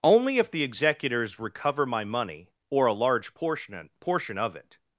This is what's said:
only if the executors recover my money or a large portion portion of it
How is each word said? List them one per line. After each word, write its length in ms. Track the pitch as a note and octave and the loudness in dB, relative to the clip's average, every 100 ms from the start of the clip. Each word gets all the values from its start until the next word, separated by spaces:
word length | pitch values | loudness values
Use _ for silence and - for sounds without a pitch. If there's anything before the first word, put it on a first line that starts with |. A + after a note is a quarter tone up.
only 360 | D#3 A3 B3+ C4 | 6 6 4 0
if 100 | G#3+ | 0
the 140 | E3 | -2
executors 760 | C#3 A2+ D3+ D3 C#3 A#2+ A2 - | -4 0 0 2 -2 -2 -2 -6
recover 460 | A2+ - D3 C#3+ | -10 -4 -2 0
my 180 | C3+ A2+ | -2 -2
money 460 | G#2 A#2+ G#2 D2+ F2+ _ _ | -2 -4 -4 -10 -20 _ _
or 160 | C#3 B2 | 2 2
a 60 | |
large 420 | G#2 B2+ A#2+ - | 4 2 0 -2
portion 560 | - E3 D#3 - F#2+ D#2+ _ | -6 -4 -4 -8 -14 -16 _
portion 380 | - F3+ - G2 | -4 -4 -4 -4
of 180 | A2 D#2 | -6 -6
it 240 | _ _ _ | _ _ _